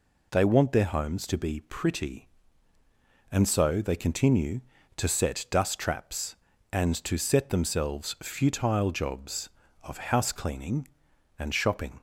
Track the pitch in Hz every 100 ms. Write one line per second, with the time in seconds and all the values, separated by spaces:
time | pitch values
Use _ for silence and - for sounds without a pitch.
0 | _ _ _ 92 101 120 139 117 98 78
1 | 76 90 - 87 82 78 _ - 165 -
2 | 71 65 _ _ _ _ _ _ _ _
3 | _ _ _ 98 98 - 78 90 104 87
4 | 87 - 135 113 73 113 _ _ _ -
5 | 87 - 82 65 - 92 95 - - 78
6 | _ - - - _ _ _ 95 87 82
7 | - 85 - 139 - 92 80 87 73 71
8 | - - - - 139 - 117 107 98 85
9 | 71 67 67 - - _ _ _ - -
10 | - 123 123 - 82 65 71 139 - _
11 | _ _ _ - 73 - 107 - 69 64